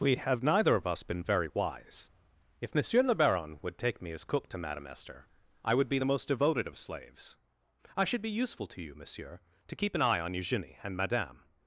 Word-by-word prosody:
We 135 -2 +5
have 130 -1 0
neither 160 +11 +6
of - - +1
us 90 -2 -2
been 90 - -4
very 90 -4 +1
wise. - - -4 0.5
If - - -7
Monsieur 225 - +5
le 255 -2 +4
Baron 85 - +2
would 90 -1 -6
take 120 -2 -1
me 85 -2 -7
as 80 - -6
cook - - -2
to - - -7
Madame 75 -4 -6
Esther, 70 - -13 0.4
I 115 - +3
would 135 +1 +4
be 135 +2 +2
the 130 - +1
most 140 +1 +1
devoted 145 +3 +3
of - - -10
slaves. - - -10 0.6
I - - +5
should 245 - 0
be 220 - -3
useful 235 +3 -2
to 90 - -9
you, 75 -4 -10
monsieur, 75 +3 -10 0.3
to - - -8
keep 205 0 -1
an - - +2
eye 115 -7 +5
on 85 +2 -4
Eugenie 90 -1 -2
and 100 -2 -5
madame." 95 - -1
105 Hz, 220 wpm, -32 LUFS, 85-140 Hz, 0.6 s, neither